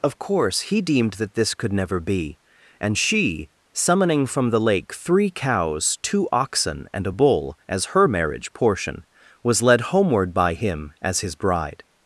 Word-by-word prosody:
Of 145 - -1
course 200 -1 -1
he 210 +2 +2
deemed 130 - +1
that 105 0 -6
this 110 -2 +1
could - - -5
never 95 -1 -2
be; 85 -3 -4 0.4
and 105 0 -2
she, 95 - +1 0.2
summoning 175 -6 +3
from 125 0 -1
the 115 -1 +2
lake 105 -5 0
three 195 +4 +1
cows, 95 - 0
two 200 -3 0
oxen, 135 +2 -1
and - - -6
a - - -3
bull, - - +2
as 95 - -3
her 195 +1 +8
marriage 85 - -2
portion, - - -2 0.4
was 120 -1 +2
led 120 -1 +5
homeward 170 - +2
by 90 -2 +2
him 80 -6 -5
as 95 0 0
his 95 -6 -6
bride. 85 -6 -3
110 Hz, 170 wpm, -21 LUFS, 90-145 Hz, 0.4 s, her